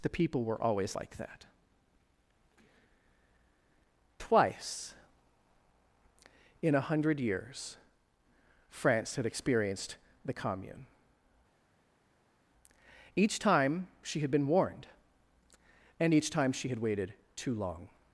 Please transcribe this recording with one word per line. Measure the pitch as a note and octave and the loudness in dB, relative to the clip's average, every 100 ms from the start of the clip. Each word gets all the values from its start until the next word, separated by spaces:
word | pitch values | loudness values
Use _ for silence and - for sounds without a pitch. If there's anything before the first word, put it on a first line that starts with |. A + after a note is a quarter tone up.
The | - | -4
people | - E3 C3 | 0 0 0
were | A2+ A2 | -2 -2
always | A#2 G2+ G2 | 0 0 -2
like | - - - | -6 -10 -12
that. | - - - _ _ _ _ _ _ _ _ _ _ _ _ _ _ _ _ _ _ _ _ _ _ _ _ _ _ _ | -14 -14 -20 _ _ _ _ _ _ _ _ _ _ _ _ _ _ _ _ _ _ _ _ _ _ _ _ _ _ _
Twice | - A3 G#2+ - - - - - - _ _ _ _ _ _ _ _ _ _ _ - _ - _ | 4 4 4 0 -10 -10 -12 -16 -20 _ _ _ _ _ _ _ _ _ _ _ -20 _ -20 _
in | E3 | 2
a | C#3 | 2
hundred | C3 D#3 D#3 D3 | 2 0 2 0
years | A#2+ F#2 A2+ - - - _ _ _ _ _ _ _ _ _ | 0 -2 -6 -14 -14 -16 _ _ _ _ _ _ _ _ _
France | - D3+ A2+ - - | 0 2 2 0 -4
had | A2+ | -4
experienced | - - A#2 G2+ G2 - - _ _ | -4 0 2 0 -4 -10 -14 _ _
the | - | -10
commune. | - B2 F#2+ - - C3+ _ _ _ _ _ _ _ _ _ _ _ _ _ _ _ _ _ _ _ - - - | -6 -4 -6 -10 -16 -20 _ _ _ _ _ _ _ _ _ _ _ _ _ _ _ _ _ _ _ -20 -20 -4
Each | - G#3+ - | 2 2 2
time | G#3+ E3 C3+ E3+ F3+ _ | 4 6 4 0 -6 _
she | - D#3+ | -8 -4
had | D3 | 2
been | C#3+ C#3 | 2 4
warned, | F3+ A#2 - - - _ _ _ _ _ - _ _ _ _ | 2 2 -4 -20 -20 _ _ _ _ _ -20 _ _ _ _
and | E3 | 4
each | D#3 D3+ | 4 4
time | D#3+ C3 | 0 0
she | B2+ C3 | 0 -4
had | B2 | -2
waited | A2+ G2+ F#2 - _ | 0 0 -2 -8 _
too | - - | -8 -4
long. | A2+ F#2 E2 F2 - _ | -2 -4 -6 -16 -20 _